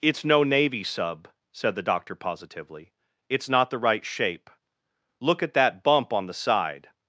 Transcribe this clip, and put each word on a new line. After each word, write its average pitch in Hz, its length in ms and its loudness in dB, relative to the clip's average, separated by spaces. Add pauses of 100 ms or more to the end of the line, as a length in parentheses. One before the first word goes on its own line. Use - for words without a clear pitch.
"It's 151 240 -2
no 151 180 4
navy 139 400 0
sub," 85 440 -6 (240)
said 107 240 -2
the 98 80 -6
doctor 90 340 -4
positively. 80 800 -12 (340)
"It's 135 220 -4
not 127 200 2
the 131 80 -6
right 110 240 0
shape. - 480 -6 (720)
Look 170 220 0
at 156 100 -4
that 127 320 2
bump 147 300 4
on 98 120 -2
the 90 60 -10
side!" 85 560 -2 (200)